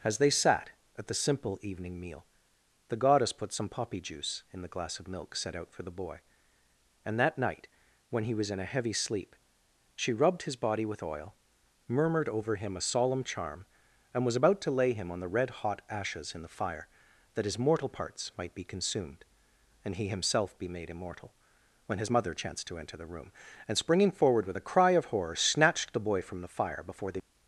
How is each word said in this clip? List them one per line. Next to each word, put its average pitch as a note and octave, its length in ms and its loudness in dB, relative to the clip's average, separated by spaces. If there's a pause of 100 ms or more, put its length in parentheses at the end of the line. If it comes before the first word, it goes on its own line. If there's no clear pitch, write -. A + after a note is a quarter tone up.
As A2 140 0
they C#3+ 140 6
sat - 400 4 (260)
at - 100 -10
the A#2+ 60 -4
simple A#2+ 480 0
evening F2+ 380 -8
meal, F2 260 -10 (640)
the A#2 60 0
goddess C3 360 6
put - 220 -8
some G#2 160 -4
poppy A2 320 -6
juice - 500 -8
in F#2 120 -10
the F2 40 -10
glass E2+ 320 -6
of E2+ 80 -14
milk F2+ 280 -8
set E2+ 200 -6
out E2+ 160 -8
for - 120 -12
the F2+ 80 -8
boy; E2+ 300 -8 (840)
and G#2+ 140 0
that C#3+ 180 4
night, G#2+ 300 -2 (420)
when A2+ 140 0
he A#2 100 -2
was G#2+ 160 0
in G2 100 -2
a F#2 120 -6
heavy A#2+ 220 -2
sleep, - 420 -4 (600)
she - 160 0
rubbed D#3 320 4
his C#3 120 -6
body A2 300 0
with G#2 180 -6
oil, D#2 320 -8 (520)
murmured D#3 400 2
over A2 280 -2
him G2 200 -6
a F2 120 -4
solemn B2+ 360 2
charm, E2+ 440 -6 (440)
and B2+ 140 0
was A#2+ 100 2
about D#3+ 260 6
to D#3 100 -2
lay B2+ 220 4
him F#2+ 180 -4
on F2 80 -6
the F2+ 80 -6
red A#2 240 2 (100)
hot G2+ 260 -2
ashes G2 460 -6
in E2+ 80 -10
the E2 60 -12
fire E2 400 -4 (480)
that A2 100 0
his G2+ 140 -2
mortal C#3 300 2
parts - 480 -8
might F2 180 -8
be F#2 80 -8
consumed - 600 -6 (600)
and G2 120 -4
he G2 140 -2
himself G2+ 500 0
be F#2+ 80 -6
made F2 240 -10
immortal E2+ 420 -12 (540)
when G#2 100 -2
his G#2+ 140 -2
mother A2+ 260 2
chanced - 320 -8
to E2+ 120 -8
enter D#2 180 -12
the E2 100 -14
room, E2+ 240 -12 (380)
and G#2+ 80 0
springing F#3 340 6
forward A#2+ 340 6
with F#2 120 -6
a F#2 40 -4
cry F#3 300 6
of E3+ 160 4
horror, E2+ 300 -2
snatched - 560 4
the A2+ 80 0
boy G2+ 200 2
from F2+ 200 -8
the F2+ 80 -10
fire. F2 360 -2
Before F#2 280 -6
the F#2 80 -4 (260)